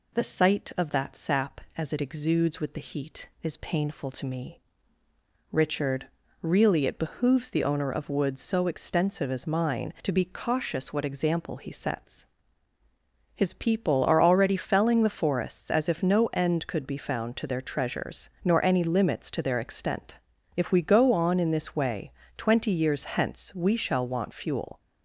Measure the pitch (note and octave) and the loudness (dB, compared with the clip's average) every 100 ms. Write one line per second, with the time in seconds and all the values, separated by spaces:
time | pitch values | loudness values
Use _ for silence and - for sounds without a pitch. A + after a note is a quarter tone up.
0 | _ - A#3 - F#3 G3+ - - D#3+ C3+ | _ -4 -4 2 4 4 -2 -4 -2 -2
1 | C3+ - - C#3 C3+ - - - D#3 D3 | -4 -8 -2 0 -2 -10 -12 -8 -4 -4
2 | C#3 D3+ D3+ E3 E3 - D3+ - - D3 | -4 -2 0 2 2 -2 -6 -6 -8 -8
3 | D#3 - - _ D#3+ - - D#3+ D3 - | -8 -12 -14 _ -6 -6 -4 -2 -2 -4
4 | C3+ - C3 B2+ C3 - _ _ _ _ | -8 -6 -6 -6 -10 -14 _ _ _ _
5 | _ _ _ _ _ D#3 D#3 - C#3+ C3 | _ _ _ _ _ 0 0 0 -2 -2
6 | - _ _ _ D#3+ F#3+ A3 E3 C3 - | -6 _ _ _ 2 6 6 6 2 0
7 | - - B3 C4 - D#3 C#3 D3 C#3 - | -6 0 2 2 2 0 0 0 -2 -4
8 | D3 C#3+ C#3 C#3 - F#3 F3+ - - F3 | -2 0 0 -2 -2 0 0 -4 -2 0
9 | F#3+ - C3 B2+ - D#3+ E3 A#2 A2 - | 0 -2 -4 -2 -2 0 0 -2 -6 -6
10 | - F3 F#3 - - B3+ - C3+ - D3 | -2 0 -2 -6 -4 -2 -2 -6 -4 -4
11 | C#3+ C3+ D#3 E3 - D3 - - - - | -4 -2 0 0 -4 -10 -10 -6 -6 -6
12 | _ - - _ _ _ _ _ _ _ | _ -20 -20 _ _ _ _ _ _ _
13 | _ _ _ - F#3 - A3+ A3 - C3+ | _ _ _ -2 -2 0 -2 0 2 2
14 | B2+ D#3+ E3+ F#3 F#3+ F#3+ - G3 A3+ A#3 | 4 6 6 6 4 0 0 2 4 4
15 | A3 - D#3 C3 F2 - - D#3 D#3 D#3+ | 2 2 0 0 -2 -8 -2 -2 0 0
16 | F#3 G3+ A#3 F3+ F3 E3+ - E3 C3+ C#3 | 2 2 2 0 0 0 -2 -6 -4 -6
17 | - B2 A#2 B2+ D3+ B2+ - - B2 - | -4 -4 -4 -6 -4 -4 -4 -4 -4 -4
18 | - - - _ F3+ E3+ F#3 F#3 E3 F3 | -8 -10 -12 _ 2 4 4 2 2 4
19 | F#3 A#2 - - C3+ B2 A2+ - D#3+ - | 2 0 -4 -4 -2 -2 -4 -6 -4 -4
20 | - - _ _ _ - F3 F3+ D3+ G#3 | -8 -20 _ _ _ -4 2 2 6 6
21 | C4 F3+ E3+ F3+ E3 D#3 - - C3 G#2 | 6 4 2 2 2 0 -2 -2 -2 -4
22 | - _ - - - A3+ A3+ F3 D#3 C#3+ | -10 _ -20 -4 2 2 2 2 2 0
23 | - - C#3 - - F#3+ F3 A3+ - C3 | -2 -2 -2 -2 -8 -2 0 0 0 -2
24 | B2 B2+ G#2+ - - B2+ - - _ _ | -2 -4 -6 -6 -4 -4 -4 -12 _ _